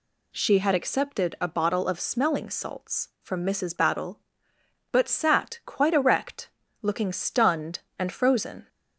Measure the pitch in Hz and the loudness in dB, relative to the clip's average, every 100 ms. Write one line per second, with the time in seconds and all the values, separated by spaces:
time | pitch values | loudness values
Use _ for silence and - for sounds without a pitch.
0 | _ _ _ - - 196 196 180 - 262 | _ _ _ -6 2 4 4 0 0 -2
1 | 277 - 175 - 175 170 165 180 180 175 | -2 0 -2 -2 -4 0 0 2 0 -4
2 | - - 262 170 - - - - _ - | -4 -2 0 -2 -4 -8 -8 -10 _ -8
3 | - _ - 180 180 196 180 - 160 160 | -8 _ -6 -4 -2 -2 -4 0 0 0
4 | 165 - _ _ _ _ _ _ _ 247 | -8 -12 _ _ _ _ _ _ _ 0
5 | 247 - 311 233 - - - - 302 320 | 0 0 2 2 0 -14 -14 0 2 4
6 | 254 180 - - - _ _ _ 202 202 | 4 2 0 -16 -18 _ _ _ -4 -2
7 | 202 - - - 214 165 156 170 _ - | -2 -2 -2 4 4 2 -6 -10 _ -6
8 | 180 - 254 247 - 92 202 _ _ | -6 2 2 2 -2 -12 -18 _ _